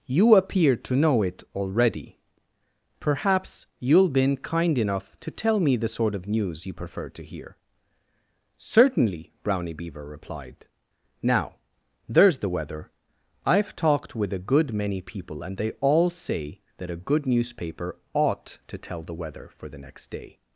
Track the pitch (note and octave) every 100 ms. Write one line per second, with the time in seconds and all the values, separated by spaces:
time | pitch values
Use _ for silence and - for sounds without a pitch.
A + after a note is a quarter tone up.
0 | - C#3 A3+ G3+ F#3 F#3+ D#3 A#2+ - C3
1 | D#3+ B2 F#2+ - - G2 G2 G2 A#2+ D#2+
2 | C#2 _ _ _ _ _ _ _ _ _
3 | D3 C#3 G3+ F#3+ F#3+ - - _ B2+ E3
4 | F#3+ C3 C3+ C3+ - E3 E3+ C3 G#2 G2
5 | - _ - - A3+ A3 D#3 B2 A2 -
6 | A2 G2 F#2 A2 G2 D2+ F#2+ - F2+ -
7 | D2 - D2+ E2 - - _ _ _ _
8 | _ _ _ _ _ _ - - C4+ -
9 | A2+ E2 D#2+ _ G2+ F#2 F2 D#2+ E2+ D2
10 | D2 D2+ - D#2 C2 C2+ - _ _ _
11 | _ _ A#2+ A#2 D2 _ _ _ _ _
12 | - B2+ G3 C#3 G2 F2 D2+ D#2 - _
13 | _ _ _ _ B2 F3 - - D#3+ C#3+
14 | - A2+ G2 F#2 G2 C#3+ D3 G#2+ G#2 G2
15 | - G2+ - D2+ F2 G2 A2 - C#3 D#3
16 | F3 E3+ - F#2 D2+ - _ _ F2 F2
17 | F2+ D3+ C3+ A#2+ A#2 - E2 - F2 -
18 | _ C#3+ D3 G2+ - - - G2 - F2
19 | E2+ E2+ D#2+ D2 B1+ _ D2 D2 C2 -
20 | - D#2 A1+ _ _